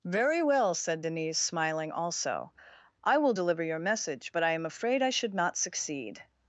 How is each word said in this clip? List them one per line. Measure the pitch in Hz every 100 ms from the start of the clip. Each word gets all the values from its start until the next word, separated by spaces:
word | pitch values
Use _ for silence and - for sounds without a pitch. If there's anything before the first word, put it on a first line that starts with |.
"Very | 180 190 262 330
well!" | 302 277 208
said | 170 - 160
Denise, | 160 165 160 160
smiling | - 170 160 160 156
also, | - 170 165 143 85 62 - - - - _
"I | - 277
will | 285
deliver | 190 175 165
your | 165 160
message, | 180 220 - 135 -
but | 170
I | 165
am | 165
afraid | 160 - 233 262
I | 262
should | 254 233
not | 196 175 -
succeed." | 190 - - 143 110 80 - _